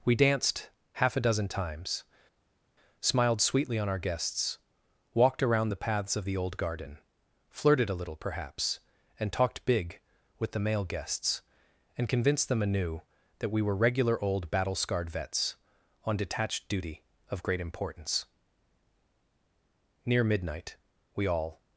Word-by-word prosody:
We 120 - +5
danced 140 0 +4 0.2
half 130 0 +2
a - - +1
dozen 110 -4 +2
times, 90 -3 -4 1.0
smiled 120 -3 +4
sweetly 130 0 +3
on 105 -1 -1
our 95 0 -1
guests, 85 -3 -1 0.6
walked 130 +3 +5
around 110 -3 +3
the 100 -2 -4
paths 105 -2 0
of 105 - -3
the 95 0 -2
old 90 +1 -3
garden, 75 -5 -5 0.5
flirted 140 -8 +4
a - - 0
little 90 -3 -7
perhaps, - - -3 0.4
and 105 -1 -1
talked 125 +6 +1
big 105 -9 +1 0.4
with 110 - -3
the 110 - -2
male 105 -1 0
guests, - - -1 0.6
and 120 -1 0
convinced 140 +4 +3
them 120 -4 +1
anew 95 -6 -1 0.4
that - - -2
we 110 - +2
were 105 -2 +1
regular 115 +1 +3
old 95 -4 -1
battle 95 0 0
scarred 85 -1 -1
vets, - - -1 0.5
on 110 -1 0
detached 105 +2 -2
duty 90 -7 -4 0.3
of 95 -3 -5
great 90 -1 0
importance. 85 -1 -3 1.8
Near 120 0 +4
midnight 90 -6 -2 0.4
we 100 - 0
all 80 -3 -2
100 Hz, 145 wpm, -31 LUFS, 90-115 Hz, 1.8 s, We